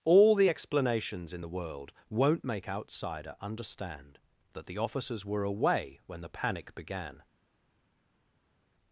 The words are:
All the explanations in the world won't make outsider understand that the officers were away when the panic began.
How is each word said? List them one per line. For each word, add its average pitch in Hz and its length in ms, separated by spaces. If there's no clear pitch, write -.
All 202 300
the 196 160
explanations 117 840
in 90 100
the 85 80
world 80 420
won't 135 340
make 113 240
outsider 85 720
understand 87 800
that - 140
the 92 120
officers 110 460
were 101 200
away 101 640
when 85 140
the 82 80
panic - 480
began. 82 460